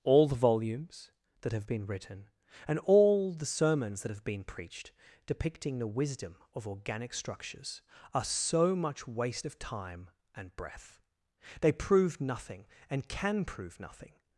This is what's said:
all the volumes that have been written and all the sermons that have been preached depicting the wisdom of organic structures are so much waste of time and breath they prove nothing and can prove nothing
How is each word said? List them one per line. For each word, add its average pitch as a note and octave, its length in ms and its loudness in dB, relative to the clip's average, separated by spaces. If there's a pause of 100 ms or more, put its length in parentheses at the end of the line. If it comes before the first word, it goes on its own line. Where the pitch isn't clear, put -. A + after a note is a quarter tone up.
all C#3+ 240 8
the C#3 80 0
volumes A#2 760 0 (300)
that - 100 -4
have G#2+ 160 -4
been G#2+ 180 -4
written G2 440 -10 (380)
and D#3 120 0
all G3+ 540 6
the D#3 120 -8
sermons C#3 560 0
that - 80 -6
have G#2 140 -8
been G2+ 200 -6
preached - 500 -14 (340)
depicting D3 500 -4
the A2+ 160 -4
wisdom B2 440 -4 (180)
of A2 120 -8
organic G#2+ 460 -6
structures - 720 -10 (280)
are B2+ 120 0
so E3+ 520 2
much D#3+ 320 -4
waste A#2+ 400 -4
of - 140 -10
time F2+ 520 -8 (260)
and F#2+ 180 -14
breath - 460 -14 (640)
they D#3 100 6
prove F#3 480 2
nothing A2 460 -6 (220)
and C3+ 200 -4
can G3+ 360 -2
prove - 360 -10
nothing - 320 -16 (240)